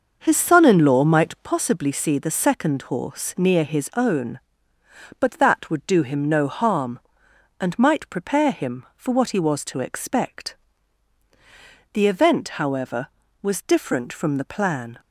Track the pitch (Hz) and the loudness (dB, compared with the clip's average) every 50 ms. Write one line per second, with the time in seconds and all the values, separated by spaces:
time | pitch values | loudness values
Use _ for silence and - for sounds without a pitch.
0 | _ _ _ _ - - 302 - - - 349 349 330 269 202 170 151 143 127 127 | _ _ _ _ 0 0 0 0 2 4 6 8 8 8 8 8 6 6 6 4
1 | 143 156 160 156 165 165 - _ _ - 339 339 - - - - 143 143 139 - | 4 4 4 4 2 0 -4 _ _ -6 -4 -4 -2 -4 -4 -2 -2 -6 -6 -4
2 | - 165 147 139 - 160 - - - 294 262 _ - 165 139 131 - - 139 120 | -4 -2 -2 -2 -4 -6 -6 0 0 0 0 _ -2 -2 -2 -4 -4 -6 -6 -6
3 | 131 147 - - - - - - 180 185 185 170 156 - 156 147 135 - - 240 | -6 -8 -10 -10 -12 -10 -4 0 2 2 2 2 0 0 -4 -4 -4 -4 -4 -4
4 | 254 240 175 139 120 117 127 - _ _ _ _ _ _ _ _ _ _ _ - | -2 0 -2 -2 -4 -6 -10 -14 _ _ _ _ _ _ _ _ _ _ _ -20
5 | - - - _ - 247 - - 294 240 - _ - - 165 143 _ - 196 170 | -20 -20 -4 _ -2 -2 0 2 2 2 2 _ -2 -6 -6 -6 _ 0 0 0
6 | 147 120 143 143 143 147 156 151 143 135 - - - 226 196 156 135 123 123 - | 0 0 -4 -4 -2 0 0 0 0 -2 -2 -2 -2 0 0 0 -2 -6 -8 -12
7 | _ _ _ _ _ _ _ _ _ _ _ _ 196 180 170 - 233 285 311 - | _ _ _ _ _ _ _ _ _ _ _ _ -6 -6 0 2 2 2 2 0
8 | - _ - - - - - 294 302 277 202 - 147 123 123 127 - _ _ _ | -4 _ -12 -12 -8 -2 0 0 0 0 -2 -4 -8 -8 -8 -10 -16 _ _ _
9 | - 262 240 262 240 - - 196 165 151 147 143 - - - 135 127 - - - | -6 -2 0 0 -2 0 -2 -2 0 0 -2 -4 -6 -10 -8 -8 -8 -8 -10 -14
10 | - - - 254 175 - _ - - - - _ _ _ _ _ _ _ _ _ | -10 -4 -2 -2 -2 -4 _ -18 -18 -18 -18 _ _ _ _ _ _ _ _ _
11 | _ _ _ _ _ _ _ _ _ _ - - - - - _ _ _ _ 214 | _ _ _ _ _ _ _ _ _ _ -20 -20 -20 -20 -20 _ _ _ _ 0
12 | 202 202 196 - 302 339 285 - - - - - 156 139 135 135 131 - 127 120 | 0 0 2 4 4 4 4 2 -2 -8 -6 -4 -2 -2 -2 -4 -6 -6 -6 -6
13 | 143 _ _ _ _ _ _ _ - 196 202 - _ - 349 320 - - 160 127 | -6 _ _ _ _ _ _ _ -6 -6 -6 -6 _ 0 0 0 0 -2 -4 -4
14 | 120 151 - - - 156 143 135 143 _ - - 208 185 156 127 117 117 117 - | -4 -6 -10 -6 -4 -2 -2 -2 -6 _ -4 -4 -2 -2 -2 -4 -8 -12 -16 -20
15 | _ _ | _ _